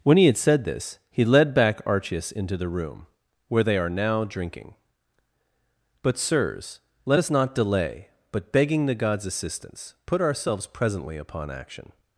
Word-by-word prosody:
When 150 Hz, +4 st, +8 dB
he 190 Hz, -, +9 dB
had 125 Hz, -10 st, +6 dB
said 150 Hz, +2 st, +4 dB
this, -, -, -7 dB
he 120 Hz, -, +2 dB
led 140 Hz, +5 st, +6 dB
back 110 Hz, -3 st, +3 dB
Archias 95 Hz, -4 st, -2 dB
into 95 Hz, -2 st, -5 dB
the 90 Hz, -1 st, -5 dB
room, 85 Hz, -4 st, -7 dB, 0.4 s
where 115 Hz, -1 st, +3 dB
they 110 Hz, -3 st, +2 dB
are 85 Hz, -2 st, -1 dB
now 110 Hz, +5 st, 0 dB
drinking. 95 Hz, -5 st, -9 dB, 1.3 s
But, -, -, 0 dB
sirs, -, -, -1 dB, 0.3 s
let 140 Hz, +2 st, +4 dB
us 175 Hz, -2 st, +1 dB
not 135 Hz, -2 st, +2 dB
delay, 100 Hz, -8 st, -1 dB, 0.2 s
but -, -, -7 dB
begging 145 Hz, +2 st, +3 dB
the 130 Hz, -, 0 dB
God's 105 Hz, -3 st, -2 dB
assistance, 95 Hz, -, -7 dB
put 175 Hz, +1 st, 0 dB
ourselves 130 Hz, -, -1 dB
presently 95 Hz, -9 st, -4 dB
upon 75 Hz, 0 st, -10 dB
action. 65 Hz, -1 st, -13 dB
110 Hz, 165 wpm, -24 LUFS, 95-135 Hz, 1.3 s, he